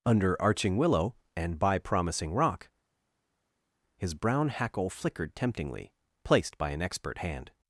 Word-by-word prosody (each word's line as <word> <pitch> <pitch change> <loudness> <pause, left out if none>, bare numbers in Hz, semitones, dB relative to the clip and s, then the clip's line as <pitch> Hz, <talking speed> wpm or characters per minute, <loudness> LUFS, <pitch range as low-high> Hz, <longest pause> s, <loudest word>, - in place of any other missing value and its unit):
Under 100 -6 +4
arching 100 -1 +3
willow, - - +3 0.2
and 85 -1 -4
by 100 +1 +4
promising 85 -4 -1
rock, - - +1 1.3
his 90 -4 -4
brown 135 - +1
hackle 115 -7 -2
flickered - - -5
temptingly, 85 - -4 0.3
placed - - +3
by 75 - -1
an 75 +4 -4
expert 90 - -5
hand. 75 -8 -6
90 Hz, 135 wpm, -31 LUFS, 80-110 Hz, 1.3 s, Under